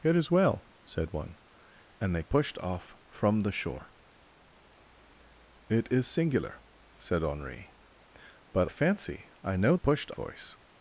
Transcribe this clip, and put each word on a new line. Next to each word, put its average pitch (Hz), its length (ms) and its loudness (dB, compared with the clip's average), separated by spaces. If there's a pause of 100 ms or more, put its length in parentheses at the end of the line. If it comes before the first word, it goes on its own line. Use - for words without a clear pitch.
"It 165 120 4
is 170 160 2
well," 170 340 4 (180)
said - 300 -4
one, 82 240 -8 (600)
and 92 160 0
they 82 80 -2
pushed - 380 0
off 92 360 -8 (140)
from 107 320 2
the 98 100 0
shore. - 400 -8 (1800)
"It 113 240 2
is 127 160 2
singular," 139 520 -2 (380)
said 82 260 -2
Henri, 71 500 -6 (800)
"but 90 180 2
fancy - 640 -2 (140)
I 95 120 -2
know 104 200 4
pushed - 380 0
voice." - 440 -10 (240)